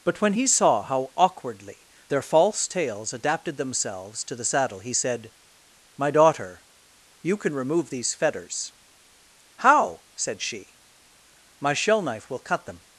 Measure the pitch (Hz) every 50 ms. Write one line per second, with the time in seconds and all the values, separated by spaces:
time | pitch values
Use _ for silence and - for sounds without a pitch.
0 | _ 175 170 - 208 208 196 226 262 247 - - 208 165 127 104 95 - 135 131
1 | 131 - - - 180 185 - - - 127 107 101 104 101 101 - - _ - -
2 | - _ 143 135 127 - - 156 175 208 214 - - - - 185 160 123 104 101
3 | 110 - - 120 110 147 156 160 - 175 147 135 139 131 120 - - 120 98 92
4 | 95 101 110 - - - 135 117 117 - - 143 131 120 104 95 101 123 120 -
5 | - 131 120 117 110 110 _ _ _ _ _ - _ _ _ _ _ _ _ -
6 | 139 147 143 151 156 160 147 - 98 92 90 - - _ _ _ _ _ _ _
7 | _ _ _ _ - 160 202 208 - 170 147 135 127 131 160 170 147 - 143 123
8 | 113 - - - 160 151 131 92 87 - - - - - - _ _ _ _ _
9 | _ _ - _ - _ _ _ _ _ _ - - 247 294 294 - - 82 -
10 | _ _ _ - - 135 110 98 - - 123 101 95 - _ _ _ _ _ _
11 | _ _ _ _ _ _ _ _ _ _ _ _ 143 143 143 - - 208 220 220
12 | 185 135 113 107 - - 131 120 - - 180 160 - - 90 87 - - _